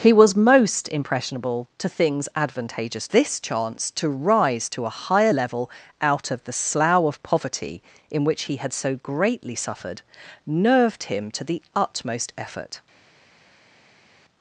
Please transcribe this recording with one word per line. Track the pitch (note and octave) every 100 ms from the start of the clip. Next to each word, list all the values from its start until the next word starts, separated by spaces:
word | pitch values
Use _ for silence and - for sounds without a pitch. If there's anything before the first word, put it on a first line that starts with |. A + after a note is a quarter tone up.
He | A3+
was | G#3+ G#3+
most | F#3+ A3 C4+ G#3 - -
impressionable | D3+ C#3 C3 - C3 B2+ A#2+ B2 -
to | F3+
things | - D#3+ C#3+ C3+
advantageous | D3+ D3 - A#2 - A#2 A2 -
this | A3+ D4 -
chance | - A#2 A2+ A2+ -
to | - D#3+
rise | C3+ D#3+ A3 D3 A#2 -
to | -
a | A2+
higher | - - F#3+ A3
level | C#3 B2 A#2+ B2 - - _
out | D3+ C#3+ -
of | B2
the | -
slough | - - D3 D#3 F3+
of | D#3 -
poverty | - D#3+ B2+ - D2 - _ _ _
in | D3+
which | D3 -
he | -
had | - C3+
so | - C#3
greatly | C3+ - C#3+ G3+ B3 B2
suffered | A#2 - G#2 F#2+ F#2 _ - - - -
nerved | D#3 A3 C4 A#3 -
him | - G2+ G#2
to | -
the | C#3 F3 _
utmost | G3+ - - B2 A#2+ -
effort. | - - - - - _ _ _ _ _ _ _ _ _ _ _ _ _ _ _ _